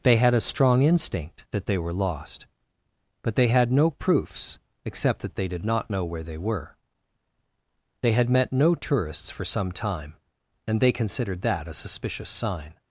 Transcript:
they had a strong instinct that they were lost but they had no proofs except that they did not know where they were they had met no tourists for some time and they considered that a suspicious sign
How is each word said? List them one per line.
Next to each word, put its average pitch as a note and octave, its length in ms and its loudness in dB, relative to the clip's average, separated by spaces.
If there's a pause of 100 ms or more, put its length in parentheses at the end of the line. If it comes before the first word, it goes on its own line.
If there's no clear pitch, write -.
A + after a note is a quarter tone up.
they A#2+ 140 6
had A#2+ 160 4
a A#2 80 4
strong B2+ 400 2
instinct C3+ 680 0
that G2+ 160 -2
they G2+ 100 2
were E2+ 160 -2
lost F2+ 540 -4 (720)
but A2+ 140 -2
they B2 140 4
had B2 220 4
no D3 200 4
proofs - 680 -2 (260)
except - 380 -2
that G2+ 140 -8
they F#2+ 120 -2
did F2 160 -4
not A2 280 -2
know F#2+ 120 0
where E2 200 -4
they D#2+ 160 -8
were F#2 360 -4 (1300)
they A#2 120 2
had A#2 140 2
met B2+ 240 2
no C#3+ 220 4
tourists F#2 560 -2
for - 160 -8
some F#2+ 260 -2
time E2 440 -6 (500)
and A2 160 0
they B2+ 100 6
considered G2+ 500 -2
that F#2 260 -2
a D#2+ 80 -8
suspicious - 560 -6
sign E2 420 -4 (160)